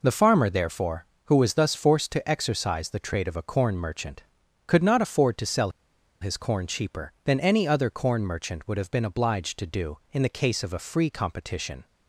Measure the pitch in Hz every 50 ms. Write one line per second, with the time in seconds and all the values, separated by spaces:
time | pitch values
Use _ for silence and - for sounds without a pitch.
0 | - 131 - - 208 220 226 170 117 101 92 95 87 80 - - 98 85 80 82
1 | - _ _ _ _ - 147 139 127 110 - - 156 151 - - - 151 156 151
2 | - - - 160 - - 156 - - - 110 - - 98 85 80 80 - - 104
3 | - - - 101 92 90 82 85 - - - 139 127 113 98 87 85 80 78 -
4 | - - 69 - - _ _ _ _ _ _ _ _ - 175 165 170 202 226 254
5 | 214 - - - 143 123 110 - 110 - - - 110 95 - _ _ _ _ _
6 | _ _ _ _ 98 101 - - - - 110 95 90 - - - 107 92 - -
7 | 76 - _ _ _ - 139 135 165 185 208 220 196 151 151 135 135 110 _ -
8 | - 127 120 113 104 92 85 82 - - 87 76 - - 107 101 95 - - 123
9 | 113 104 - 120 120 117 110 98 82 - - - 101 82 - 101 87 76 73 -
10 | _ _ - 139 135 123 - - 143 127 110 - - 87 90 85 - - - 165
11 | 165 151 - - 107 85 - 90 - - - 80 - - 64 65 - _ _ _
12 | _